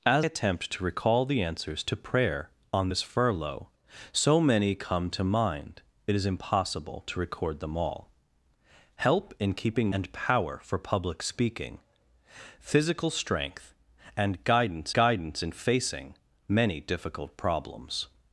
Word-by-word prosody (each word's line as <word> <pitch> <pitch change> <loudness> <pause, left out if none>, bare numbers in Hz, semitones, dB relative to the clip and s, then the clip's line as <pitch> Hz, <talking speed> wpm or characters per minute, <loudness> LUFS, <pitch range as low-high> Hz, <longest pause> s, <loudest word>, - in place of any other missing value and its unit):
As 150 +3 +6
attempt 105 - 0
to 95 - -4
recall 115 +8 +2
the 135 -5 +2
answers 80 -2 -4
to - - -1
prayer 120 - 0 0.2
on 95 -1 +2
this 95 0 +1
furlough, 95 - -1 0.4
so 155 +3 +6
many 105 -9 +4
come 90 -2 -2
to 95 - -2
mind 100 -7 -1 0.2
it 105 - +2
is 100 -1 +1
impossible 95 -3 -1
to - - -5
record 75 -2 -3
them 80 +1 -6
all 85 - -3 0.9
help - - +2
in 100 -1 +1
keeping 110 +2 0
and 95 -1 -3
power - - +1
for - - -3
public - - -2
speaking, 120 -3 -2 0.8
physical 160 +2 +2
strength, 85 - -3 0.4
and 100 -3 0
guidance 115 -10 +3
guidance 115 -10 +3
in 85 - -4
facing 120 +9 -1 0.3
many 100 -6 +3
difficult - - -6
problems. - - -3
100 Hz, 135 wpm, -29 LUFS, 85-120 Hz, 0.9 s, As